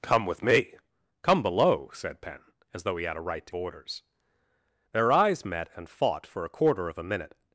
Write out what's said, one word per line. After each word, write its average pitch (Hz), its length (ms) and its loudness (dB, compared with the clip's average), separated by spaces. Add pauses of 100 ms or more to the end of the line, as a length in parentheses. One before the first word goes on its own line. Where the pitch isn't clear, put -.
"Come 113 240 2
with 87 160 -4
me. 120 340 2 (460)
Come 175 220 2
below!" 95 500 2
said - 280 -10
Penn, 78 200 -14 (320)
as - 100 -12
though 92 140 -4
he 85 80 -6
had 80 120 -6
a 82 40 -8
right 82 240 -6
to - 80 -16
orders. 87 480 -10 (920)
Their 113 200 2
eyes 170 340 2
met 82 300 -6
and 85 120 -14
fought 87 380 -2
for 90 180 -8
a 82 60 -8
quarter 117 380 2
of 82 100 -8
a 85 60 -8
minute. 90 320 -6 (180)